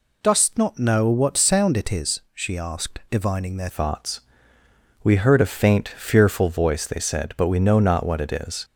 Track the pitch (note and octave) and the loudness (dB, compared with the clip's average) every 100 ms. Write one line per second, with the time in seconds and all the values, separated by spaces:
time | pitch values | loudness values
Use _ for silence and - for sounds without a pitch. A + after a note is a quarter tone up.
0 | _ _ G#3 G#3 - - A3 - A#2 A2 | _ _ 0 2 0 0 -2 0 2 2
1 | A2 A#2 C#3 - - G2 G3 G#2 - F#2 | 2 2 0 0 2 2 2 -2 -4 -6
2 | D2 - _ - - F2 E2+ D#2+ - - | -6 -8 _ -12 -8 -6 -8 -8 -10 -12
3 | - A2+ G2+ F#2+ F#2 F#2+ F#2 - D2+ - | -6 -4 -2 -4 -6 -8 -8 -4 -4 -4
4 | - - _ _ _ _ _ _ _ _ | -10 -12 _ _ _ _ _ _ _ _
5 | - G2+ A#2 C#3 G#2 - G#2 G2+ - - | 0 2 4 4 2 2 2 2 0 -14
6 | - A2 G#2 - F2+ E2+ E2 D2 - - | 2 4 4 4 -2 0 0 -2 -6 -8
7 | - D#2 D2+ - F2 F2+ F#2+ G#2+ G2 E2+ | -6 -6 -6 -2 0 2 4 4 4 0
8 | E2+ D#2+ D2 D#2+ E2 - - | -2 -4 -4 -6 -8 -12 -12